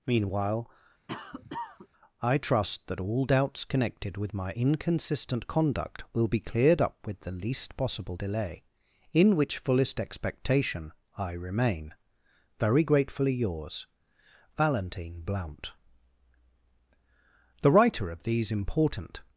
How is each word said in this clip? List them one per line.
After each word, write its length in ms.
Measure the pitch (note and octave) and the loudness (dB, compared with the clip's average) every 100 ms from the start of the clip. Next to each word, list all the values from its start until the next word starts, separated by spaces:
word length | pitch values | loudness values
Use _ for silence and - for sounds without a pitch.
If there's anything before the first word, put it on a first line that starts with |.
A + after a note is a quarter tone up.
Meanwhile, 640 | - A#2+ G2+ G2+ G2+ A2 A#2 _ _ _ - - - - - A#5+ A5 - - _ _ _ | 2 2 2 0 0 -2 -4 _ _ _ -12 -10 -10 -16 -10 -10 -10 -14 -20 _ _ _
I 160 | A#2+ C#3+ | 0 0
trust 500 | - A#2 G2+ - - | 2 2 2 -4 -6
that 140 | F2+ | -6
all 240 | F#2 A#2+ | -2 -2
doubts 400 | B2+ C3+ C#3 - | 2 2 2 -4
connected 520 | - C3+ A#2+ - G2+ F#2 | -2 0 0 -4 -8 -6
with 180 | G2+ | -6
my 180 | G#2 F#2 | -4 -6
inconsistent 920 | A#2+ B2+ D3+ - E3 - D3 - A#2 - | 0 0 2 0 0 0 -2 -2 -4 -2
conduct 560 | D#3+ D#3 G#2+ D2 - - | 0 2 0 -6 -12 -6
will 140 | A#2 A2+ | -2 0
be 120 | A2+ | 0
cleared 400 | - A2+ C#3 E3 | -2 4 4 4
up 260 | C3+ _ - | 0 _ -10
with 140 | G2 | -8
the 120 | - | -8
least 440 | F#2 G2+ C3+ - - | -6 -4 -4 -6 -4
possible 400 | C3 - F#2+ | -4 -4 -8
delay. 500 | F2+ G2 G#2+ F#2+ D#2+ _ _ _ _ - | -6 -4 -4 -4 -8 _ _ _ _ 0
"In 220 | D#3 G#3 | 4 6
which 220 | F3 C#3+ - | 6 2 -2
fullest 420 | - B2+ C3 - | 0 2 2 -2
expectation, 920 | G#2+ - G#2 - - C3+ - E2+ D#2 - _ - | -8 -4 -6 -6 0 2 2 -6 -10 -16 _ -6
"I 160 | F#2 | -6
remain, 600 | F2 F2+ G2+ B2 D#2+ D#2 - _ _ _ _ _ _ | -4 -4 0 0 0 -8 -18 _ _ _ _ _ _
"Very 240 | A2 C3 | 2 4
gratefully 500 | D3+ C#3+ C#3 - C#3 | 4 2 2 -2 -2
yours, 540 | B2+ A2 D#2+ D2+ - - _ _ _ _ - _ - | 0 -2 -4 -8 -10 -12 _ _ _ _ -20 _ -2
"VALENTINE 640 | D#3 B2+ F#2 - E2 E2+ | 0 0 -4 -8 -10 -8
BLOUNT." 520 | E2 G2 E2 D2 - - _ _ _ _ _ _ _ _ _ _ _ _ _ _ _ _ _ _ | -4 -4 -6 -10 -14 -16 _ _ _ _ _ _ _ _ _ _ _ _ _ _ _ _ _ _
The 80 | C#3+ | 6
writer 400 | F3 A#3 - F#2 | 8 6 2 -6
of 120 | E2 | -4
these 280 | A2+ A#2 A2 | -2 0 0
important 720 | G#2+ F#2+ - D3+ - - - - | -2 -2 2 2 0 -10 -14 -18